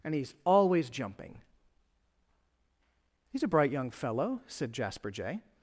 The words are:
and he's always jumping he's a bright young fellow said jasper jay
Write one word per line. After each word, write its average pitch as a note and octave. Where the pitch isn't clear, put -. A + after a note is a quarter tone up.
and D#3
he's C3+
always F3+
jumping G#2+
he's C4
a C#4
bright D#3
young C3
fellow D3
said A#2+
jasper G#2+
jay G#2+